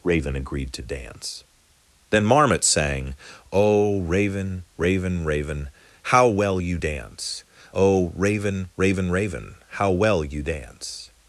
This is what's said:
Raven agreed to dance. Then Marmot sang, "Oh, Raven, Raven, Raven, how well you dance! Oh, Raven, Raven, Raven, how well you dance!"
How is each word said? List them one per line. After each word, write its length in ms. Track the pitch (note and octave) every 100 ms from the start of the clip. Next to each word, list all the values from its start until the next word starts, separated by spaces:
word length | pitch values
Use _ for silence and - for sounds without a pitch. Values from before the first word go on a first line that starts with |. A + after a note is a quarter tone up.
Raven 320 | F2+ E2+ C#2+
agreed 380 | C2+ C2+ C#2+ B1+
to 80 | -
dance. 600 | A#1+ C2+ A1 - - - _ _ _ _ _ _ _
Then 160 | G#2+
Marmot 380 | G#2 C#3 C#3 E2
sang, 520 | - - D2 C#2 C2+ C2+ - - -
"Oh, 480 | F#2+ G#2 G#2 G#2 G2+
Raven, 680 | E2+ F#2 G2+ G2 F#2+ F#2 F2 -
Raven, 480 | F2 F#2+ F#2 F2
Raven, 440 | D#2 D2+ D2 D2 C#2+ - - -
how 220 | - B2 B2
well 320 | G2 G2+ F#2
you 200 | F2 E2+
dance! 680 | D#2+ D2 G#1+ - - - - - -
Oh, 380 | F2+ G2 F#2+ F2
Raven, 540 | E2+ G2+ G#2+ G2+ F#2+ F2+
Raven, 340 | - F#2+ F#2+ F2+
Raven, 460 | F2+ G#2 C2+ G1+ - -
how 220 | - G2
well 340 | F2+ G#2+ F#2
you 180 | C#2+ D2
dance!" 720 | D2 D2+ B1 - - - - _